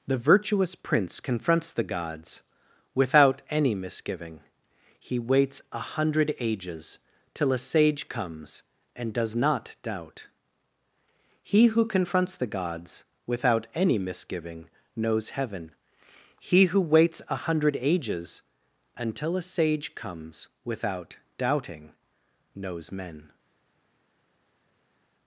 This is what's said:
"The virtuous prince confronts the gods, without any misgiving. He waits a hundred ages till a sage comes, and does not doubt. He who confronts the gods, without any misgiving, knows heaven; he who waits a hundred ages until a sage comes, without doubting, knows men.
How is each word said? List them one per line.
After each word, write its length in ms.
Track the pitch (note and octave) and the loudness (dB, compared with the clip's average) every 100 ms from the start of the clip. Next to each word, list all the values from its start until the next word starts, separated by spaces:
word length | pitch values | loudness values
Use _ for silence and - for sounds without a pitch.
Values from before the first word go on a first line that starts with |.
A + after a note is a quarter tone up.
| - | -2
"The 100 | C3 | 0
virtuous 580 | A#2+ G3 - G3 F#3 | 6 6 6 0 0
prince 440 | - - C3 G2 - | -4 0 0 0 -6
confronts 520 | - A#2+ - E3+ - | -4 -2 2 2 0
the 120 | - | -4
gods, 580 | F#2 F#2 E2 D#2+ D#2+ - _ _ _ _ _ | -4 -4 -6 -8 -12 -16 _ _ _ _ _
without 460 | C3 C3 D3+ C#3 C3 - | -2 4 6 6 4 -4
any 260 | D3+ C#3+ | 0 0
misgiving. 680 | G2 F#2 - - F2 E2 D#2 _ _ _ _ _ _ | 0 -6 -8 -6 -6 -8 -14 _ _ _ _ _ _
He 200 | - B2 | -4 -4
waits 420 | A#2 C3+ C3+ - - | 2 4 4 -2 -10
a 80 | A#2 | -10
hundred 540 | - - D#3 D3+ D3+ D3 | -6 -2 0 2 0 0
ages 600 | A#2 G#2 F2+ D#2+ - - _ _ _ | -2 -2 -6 -8 -10 -14 _ _ _
till 200 | - C#3 | -2 0
a 60 | B2+ | 0
sage 500 | - D#3+ D#3 D3 - | 0 4 4 2 -8
comes, 540 | B2 F2+ D#2 D#2 - _ _ _ | -8 -8 -10 -12 -14 _ _ _
and 180 | - A#2 | -8 -4
does 220 | A#2 A2+ | -2 -2
not 400 | A2+ C#3+ B2+ - - | 0 0 0 -6 -12
doubt. 440 | A2+ G2 D#2+ - - _ _ _ _ _ _ _ _ _ _ _ | -10 -8 -10 -16 -20 _ _ _ _ _ _ _ _ _ _ _
He 260 | - G#3 A#3 | 2 6 6
who 180 | A3+ | 4
confronts 500 | A3+ F#3 F3 F3+ F#3 | 2 2 2 0 0
the 120 | - A2+ | -4 -4
gods, 560 | G2+ F2+ E2 E2+ - _ _ | -4 -4 -6 -10 -16 _ _
without 420 | - A#2+ C3 A2+ - | -6 2 4 2 0
any 240 | D#3 F#3 A2 | 0 2 2
misgiving, 720 | F#2 F2+ - F2+ E2 E2 E2 _ _ | -2 -6 -8 -8 -8 -12 -16 _ _
knows 340 | - A2+ A2 A2 | -4 0 0 -2
heaven; 460 | - B2+ G2 D#2+ _ _ _ _ - _ _ | -6 -6 -6 -12 _ _ _ _ -20 _ _
he 260 | - F3+ | 2 4
who 160 | F3+ F#3+ | 6 4
waits 400 | E3 D#3+ E3 - - | 6 6 6 0 -6
a 60 | |
hundred 420 | C3 - D#3+ D3 C3+ | -4 0 2 2 2
ages 640 | C3 F3 A#2 F2 E2+ - _ _ _ _ _ - | 0 0 0 -4 -4 -10 _ _ _ _ _ -6
until 400 | A#2 A2+ D#3 F3+ | -6 -4 -4 -4
a 60 | |
sage 520 | E3+ - D#3 D3+ - | -4 0 2 0 -4
comes, 540 | - G#2+ E2+ D#2+ - - _ | -10 -10 -10 -12 -14 -16 _
without 540 | B2 A2+ G#2+ F#2 F2 - _ - | -8 -4 -4 -4 -8 -18 _ -4
doubting, 560 | B2+ C#3+ B2+ D#2+ D#2 _ _ _ _ _ _ G2+ | 0 0 -4 -14 -16 _ _ _ _ _ _ -10
knows 340 | G2 F2 E2 | -8 -8 -8
men. 420 | F#2+ F2+ D#2 D2+ _ _ _ _ _ _ _ _ _ _ _ _ _ _ _ _ _ _ _ | -10 -10 -12 -18 _ _ _ _ _ _ _ _ _ _ _ _ _ _ _ _ _ _ _